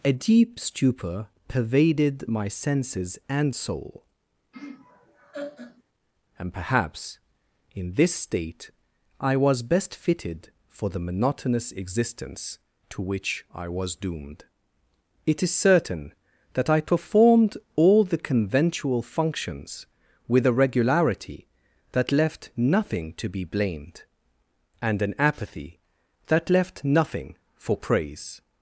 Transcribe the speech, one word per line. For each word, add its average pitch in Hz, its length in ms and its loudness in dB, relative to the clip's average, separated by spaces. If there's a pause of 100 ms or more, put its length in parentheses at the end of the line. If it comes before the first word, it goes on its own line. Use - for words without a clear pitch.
A 139 100 2
deep 226 460 4
stupor 104 680 -2 (200)
pervaded 139 800 2
my 107 200 -2
senses 104 720 -4 (100)
and 143 260 0
soul; - 520 -8 (2250)
and 90 160 -8
perhaps, 95 680 -4 (560)
in 90 180 -6
this 160 180 4
state, - 600 -8 (480)
I 135 160 0
was 135 260 2
best 165 320 -2
fitted 87 560 -4 (180)
for - 220 -4
the 90 80 -6
monotonous 117 760 -2
existence 95 840 -6 (320)
to - 120 -8
which 95 520 -6
I 87 140 -10
was 90 260 -4
doomed. 76 520 -8 (840)
It 156 160 0
is 175 100 -2
certain 87 580 2 (420)
that 131 160 0
I 156 100 4
performed 220 760 4 (200)
all 196 280 6
the 180 140 0
conventual 127 840 0
functions - 840 -6 (400)
with 120 180 4
a 127 80 6
regularity 123 920 0 (460)
that 127 180 0
left 156 460 0
nothing 117 580 0
to - 160 -6
be 92 140 -6
blamed, 92 580 -4 (800)
and 107 220 0
an 101 160 -2
apathy 101 580 -2 (480)
that 160 240 0
left 180 340 0
nothing 139 520 0 (180)
for - 240 -2
praise. 80 640 -4 (200)